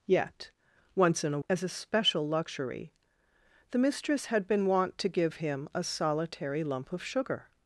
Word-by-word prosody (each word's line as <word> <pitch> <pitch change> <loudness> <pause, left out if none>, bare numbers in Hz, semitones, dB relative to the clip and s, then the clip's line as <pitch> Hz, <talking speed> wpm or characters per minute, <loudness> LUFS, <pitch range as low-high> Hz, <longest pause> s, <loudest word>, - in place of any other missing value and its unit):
Yet, - - +1 0.5
once 175 -3 +5
in 155 -2 0
a 145 - -1
as 185 -1 +1
a - - 0
special 180 -4 +2
luxury, 160 +1 -3 0.8
the 250 - -1
Mistress 280 +1 +2
had 215 -4 +1
been 200 -1 +2
wont 190 -1 +3
to 200 - +1
give 170 -3 0
him 150 -2 -4
a 175 - -2
solitary 155 -2 -1
lump 135 +1 -5
of 180 - -5
sugar. 265 +1 -3
175 Hz, 165 wpm, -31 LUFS, 155-195 Hz, 0.8 s, once